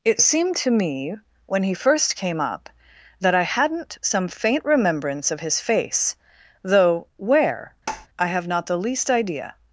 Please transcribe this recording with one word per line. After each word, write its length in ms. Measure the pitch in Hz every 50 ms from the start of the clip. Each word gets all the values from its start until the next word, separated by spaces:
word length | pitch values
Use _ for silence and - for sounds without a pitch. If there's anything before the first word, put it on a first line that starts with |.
| _
It 160 | 226 220 -
seemed 360 | - - - 320 339 370 349
to 140 | - - 262
me, 440 | 233 220 190 160 139 135 135 151 202 214 _ _ _ _ _
when 160 | - 190 196
he 140 | 190 190 185
first 400 | - - 262 302 302 - - -
came 260 | - 196 180 170 160
up, 280 | 147 123 95 - _ - _ _ _ _ _ - _ - _ _
that 160 | 190 185 180
I 80 | 180 175
hadn't 560 | - - 233 277 311 320 339 311 _ - -
some 260 | - - - 196 185
faint 380 | 170 - - - 220 247 302 -
remembrance 640 | 294 302 277 208 180 160 151 147 143 139 147 147 -
of 120 | 160 151
his 180 | 160 160 - -
face, 560 | - - 226 185 - - - - - - - _ _ _ _ _ - _ _ _ -
though 420 | 185 196 202 180 175 170 170 - _ _
where, 580 | - 196 214 269 311 269 156 120 104 - - _ _ _ - - - - _ _ -
I 80 | 180
have 200 | 175 180 180 175
not 200 | 175 175 175 170
the 100 | - 175
least 320 | 175 190 240 262 254 254 -
idea. 460 | 254 233 226 202 156 131 104 - - _ _ _